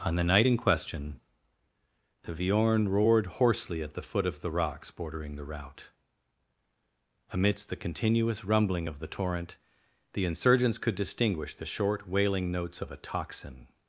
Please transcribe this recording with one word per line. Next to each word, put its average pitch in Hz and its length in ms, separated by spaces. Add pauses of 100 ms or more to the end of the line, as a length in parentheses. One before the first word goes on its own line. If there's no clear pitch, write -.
On 85 120
the 87 80
night 98 240
in 127 120
question, 76 640 (1040)
the 85 100
Viorne 107 540
roared 104 400
hoarsely 90 560
at 73 120
the 87 60
foot 95 240
of 85 160
the 87 100
rocks 78 420
bordering 78 420
the 73 80
route. 71 440 (1500)
Amidst 98 380
the - 60
continuous 113 680
rumbling 92 440
of 76 120
the 80 80
torrent, 87 480 (580)
the 98 120
insurgents 120 540
could 98 180
distinguish 95 580
the - 100
short, 101 440
wailing 95 420
notes 87 300
of 76 100
a 69 60
tocsin. 65 720 (200)